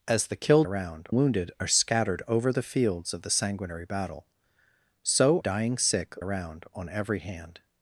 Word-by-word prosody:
As 115 -3 +2
the 105 - -6
killed 150 +9 +5
around 90 - -6
wounded 120 -9 +1
are - - -4
scattered 110 -6 +3
over 115 +3 +1
the 130 - -1
fields 105 -10 -2
of 85 - -9
the - - -11
sanguinary 95 -5 -1
battle, 90 -5 -7 0.8
so 150 +7 +5
dying 110 - -2
sick 105 -8 +1
around 90 -3 -8
on 90 -2 -11
every 105 -1 -4
hand. 85 -4 -14
100 Hz, 160 wpm, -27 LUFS, 85-115 Hz, 0.8 s, killed